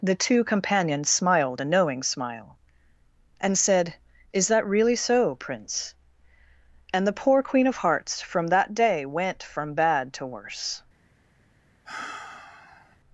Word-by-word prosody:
The 190 0 +2
two 240 +5 +3
Companions 185 -9 0
smiled 155 -9 +2
a 135 - -4
knowing 150 -6 +1
smile, 120 -6 -5 0.8
and 195 0 0
said: 180 -4 +3 0.4
"Is 190 -1 +2
that 220 -1 +3
really 220 +4 +3
so, 240 - +2
Prince?" 120 - -7 1.0
And 185 +1 +1
the 205 - +2
poor 270 +5 +3
Queen 260 0 +2
of 260 - -1
Hearts 170 -5 -1
from 175 -2 -3
that 190 +4 +2
day 225 -10 +2
went 170 +6 -5
from 150 0 -8
bad 145 -5 +1
to 135 - -9
worse. 125 -1 -8
180 Hz, 130 wpm, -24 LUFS, 145-205 Hz, 1.0 s, two